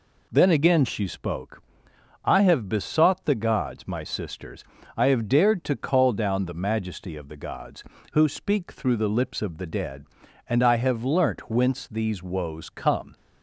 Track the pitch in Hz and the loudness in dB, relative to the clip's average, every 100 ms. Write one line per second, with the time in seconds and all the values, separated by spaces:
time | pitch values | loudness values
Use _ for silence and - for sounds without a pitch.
0 | _ _ _ 120 185 151 160 165 131 - | _ _ _ 4 4 4 4 4 2 0
1 | 98 - 104 73 65 - _ _ _ _ | -4 -4 -4 -6 -8 -20 _ _ _ _
2 | _ _ - 180 196 147 101 104 - - | _ _ 0 4 4 2 0 -4 -2 2
3 | 170 202 - 123 113 107 71 65 - 87 | 2 2 -2 0 0 0 -2 -8 -8 -6
4 | 78 - 82 - 62 60 - - - - | -6 -6 -8 -10 -14 -16 -20 -20 -14 0
5 | 131 127 107 139 202 202 - 139 - 131 | 2 2 2 4 4 2 -2 -4 0 2
6 | 131 104 104 98 90 85 95 110 90 82 | 2 2 0 0 -2 -2 -2 -2 -4 -8
7 | - 76 71 76 78 65 62 - - - | -8 -10 -12 -10 -10 -10 -12 -16 -20 -20
8 | - 156 156 - - 208 - - 127 117 | -2 2 2 0 -2 -2 -4 -4 -2 0
9 | 107 107 131 - 101 80 90 101 80 69 | 0 0 -2 -4 -6 -6 -6 -4 -6 -8
10 | - _ - - - 120 123 120 131 117 | -16 _ -20 -20 -2 2 4 4 2 0
11 | 123 165 143 - - 113 127 127 - 110 | 0 2 0 -2 -2 2 2 0 -6 -2
12 | 110 98 87 92 85 80 - - 151 101 | -2 -2 -4 -2 -2 -6 -12 -4 -2 -2
13 | - - _ _ | -6 -20 _ _